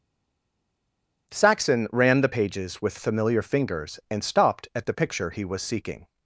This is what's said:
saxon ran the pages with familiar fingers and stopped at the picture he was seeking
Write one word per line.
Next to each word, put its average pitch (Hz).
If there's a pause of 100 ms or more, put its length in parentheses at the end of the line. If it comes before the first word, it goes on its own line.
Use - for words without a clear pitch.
(1300)
saxon 143
ran 127
the 131
pages 98
with 104
familiar 110
fingers 92 (100)
and 104
stopped -
at -
the -
picture 104
he 104
was 92
seeking 87 (180)